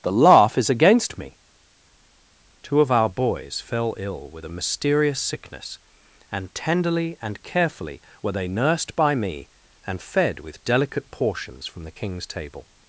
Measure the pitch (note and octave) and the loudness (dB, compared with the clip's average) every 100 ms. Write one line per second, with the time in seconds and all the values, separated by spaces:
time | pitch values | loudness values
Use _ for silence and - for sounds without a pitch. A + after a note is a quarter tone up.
0 | F#2 G2+ D#3+ D3+ G#2+ - A2+ A#2+ D#3+ A#3 | 0 4 8 8 8 2 0 4 6 6
1 | - - C#2 _ _ _ _ _ _ _ | 0 -10 -12 _ _ _ _ _ _ _
2 | _ _ _ _ _ _ - C#3+ C#3 A#2+ | _ _ _ _ _ _ 0 2 4 4
3 | A2 F#2+ B2+ D#2+ C#2 - - A#2 A#2 - | 4 2 0 -2 -6 -10 -4 -2 -2 -2
4 | G2 D#2 C#2+ D#2+ D#2+ F2 - - C#3+ D3 | -6 -6 -10 -12 -10 -8 -6 -2 0 2
5 | D3 C3+ - - - - - - _ _ | 2 -2 -6 -8 -12 -16 -14 -16 _ _
6 | _ _ _ G2+ F#2+ - - F3 E3+ E3+ | _ _ _ -8 -8 -8 -2 0 0 -2
7 | E3 E3 G#2+ G2+ - F3 E3+ - D#2+ C#2 | -4 -6 -8 -8 -4 0 0 -2 -10 -10
8 | - - G#2 F#2+ F#2 G2 C#3 E3 - - | -18 -6 -4 -2 -2 0 0 0 -4 0
9 | D3+ C#3 G2+ D2 - _ _ _ - F#2 | 2 2 -2 -6 -12 _ _ _ -8 -8
10 | - F#3+ D3+ D#2 D#2 - - B2 C#3 C#3+ | -2 0 0 -2 -12 -10 0 0 0 -4
11 | - - A#2+ F2+ - C2 - - D#2+ - | -8 -2 -2 -2 -10 -12 -14 -12 -14 -8
12 | G#2 F2+ - F2+ D2+ C2+ - _ | -8 -8 -8 -10 -10 -14 -18 _